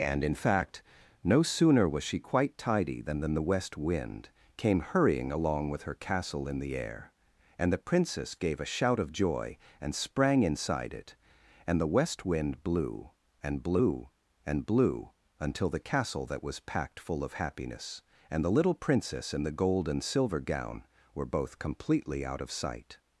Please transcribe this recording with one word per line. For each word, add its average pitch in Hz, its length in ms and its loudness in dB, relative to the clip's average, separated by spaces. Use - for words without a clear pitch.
And, 71 220 0
in 76 120 0
fact, - 460 0
no 123 200 6
sooner 143 440 6
was 73 160 0
she - 160 -4
quite - 380 0
tidy 90 440 -2
than 76 180 -4
than 78 160 0
the 78 140 0
West 95 280 -2
Wind 69 520 -4
came 101 220 4
hurrying 78 520 2
along 76 380 0
with 73 140 -4
her 73 100 -6
castle 76 540 -4
in 69 100 -4
the 67 180 -4
air; 58 380 -8
and 92 120 4
the - 140 0
Princess 175 480 0
gave 80 260 -2
a 73 120 -6
shout 123 260 2
of 80 140 -2
joy 78 480 -2
and 71 140 -4
sprang 135 480 2
inside 71 540 0
it; - 200 -16
and 85 120 2
the 82 60 2
West 110 400 0
Wind 78 380 0
blew, 69 480 -2
and 71 180 -2
blew, 85 480 2
and 73 220 0
blew, 104 460 2
until 76 300 -2
the 80 100 -2
castle 110 460 -2
that 64 160 -6
was 71 200 -8
packed - 380 -6
full 76 240 -4
of 65 100 -6
happiness, - 680 -8
and 78 120 0
the 85 80 2
little 170 220 4
Princess - 640 -2
in 73 80 0
the 76 80 -2
gold 92 360 2
and 71 160 -2
silver 120 360 0
gown, 62 440 -4
were 69 140 -4
both 67 320 -4
completely 73 680 -2
out 67 160 -6
of 67 80 -8
sight. - 480 -8